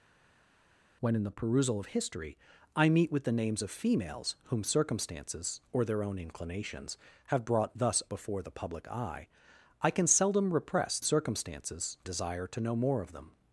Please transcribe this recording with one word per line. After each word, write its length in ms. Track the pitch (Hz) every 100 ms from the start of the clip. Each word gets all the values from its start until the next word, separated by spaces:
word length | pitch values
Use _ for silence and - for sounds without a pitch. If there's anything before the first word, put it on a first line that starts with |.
| _ _ _ _ _ _ _ _ _ _
When, 160 | 117 113
in 80 |
the 80 | 101
perusal 480 | - 117 127 131 104
of 80 | 95
history, 500 | 240 - 90 78 - - - - -
I 140 | 160
meet 220 | 160 170
with 120 | 147
the 80 | 135
names 300 | 117 110 107
of 100 | 104
females 640 | - 226 202 85 120 - - -
whom 180 | 117
circumstances, 1000 | 98 151 151 110 - 80 - 82 85 - _
or 140 | 127 110
their 180 | 107
own 140 | 104 98
inclinations, 800 | 85 - 85 92 107 67 69 - - - -
have 180 | 135 113
brought 320 | 117 107 104
thus 260 | 120 110 -
before 320 | 101 - 98
the 100 | 87
public 360 | - 92 82 -
eye, 400 | 113 110 71 - _ - - _ _
I 100 | 156
can 160 | - 170
seldom 460 | - 196 202 196
repress 460 | 160 - 180 - -
circumstances 1000 | - 151 143 107 - 76 - 80 - -
desire 460 | - 90 87 87 92
to 120 | -
know 160 | 113 117
more 260 | 131 131
of 120 | -
them. 200 | 80 - _ _